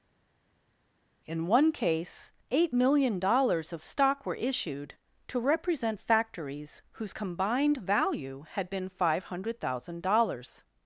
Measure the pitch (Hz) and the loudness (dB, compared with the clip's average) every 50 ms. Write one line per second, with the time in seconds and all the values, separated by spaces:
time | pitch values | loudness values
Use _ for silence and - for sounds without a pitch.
0 | _ _ _ _ _ _ _ _ _ _ _ _ _ _ _ _ _ _ _ _ | _ _ _ _ _ _ _ _ _ _ _ _ _ _ _ _ _ _ _ _
1 | _ _ _ _ _ - 165 165 165 175 208 269 302 320 311 - 233 180 160 160 | _ _ _ _ _ -6 -4 -4 0 4 4 6 6 4 2 2 0 2 2 0
2 | 175 - - - - - _ _ _ _ - 311 349 294 247 247 247 262 294 294 | -2 -8 -12 -16 -16 -18 _ _ _ _ 2 2 2 2 4 4 4 6 6 4
3 | 277 247 208 180 185 190 226 262 269 233 180 165 156 - 175 156 - - - - | 4 2 2 2 2 2 4 4 4 4 2 0 0 -4 -8 -8 -8 -8 0 2
4 | 277 269 277 277 - 190 151 - - 269 262 - - 175 139 143 147 - - _ | 2 2 2 0 -4 -4 -4 -2 -2 -2 -2 -2 -4 -4 -4 -6 -8 -10 -14 _
5 | _ _ _ _ _ - - 247 226 269 311 311 - 370 339 - - 226 220 - | _ _ _ _ _ -4 -4 0 2 2 0 2 0 -2 -2 0 0 -2 -2 -4
6 | - - 233 220 226 - - - 156 135 139 147 151 143 - - _ _ _ - | 0 2 2 2 2 -2 -8 -8 -8 -6 -6 -8 -10 -12 -14 -20 _ _ _ -8
7 | 220 196 - - 220 185 175 170 190 208 233 269 285 294 294 262 185 175 202 233 | -8 -8 -6 -6 -4 -4 -2 -2 -2 0 2 2 2 2 2 0 0 0 2 2
8 | 294 381 320 185 135 135 135 135 156 - - 208 180 175 202 190 185 185 _ - | 2 0 -2 -2 -4 -6 -8 -10 -14 -8 -6 -6 -4 -4 -4 -6 -6 -6 _ 0
9 | 185 165 156 185 - - 180 175 190 220 226 _ - 139 127 123 - - 170 170 | 2 2 2 0 -2 -6 -8 -4 -4 -4 -4 _ -2 -2 -2 -4 -6 -8 -10 -4
10 | 170 185 202 226 233 190 143 120 120 - - - _ _ _ _ _ | 0 2 4 4 4 2 0 -6 -8 -14 -18 -20 _ _ _ _ _